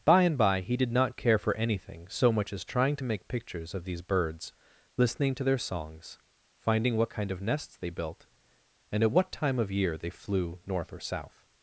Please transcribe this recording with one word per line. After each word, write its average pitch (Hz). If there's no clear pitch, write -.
By 180
and 170
by 98
he 120
did 127
not 123
care 110
for -
anything 95
so 123
much 107
as 92
trying 139
to 131
make 117
pictures 90
of 90
these 87
birds, 82
listening 131
to 127
their 131
songs, 80
finding 113
what 113
kind 101
of 92
nests 117
they 90
built, 82
and 104
at 113
what 165
time 135
of 101
year 92
they 85
flew 90
north 92
or -
south. -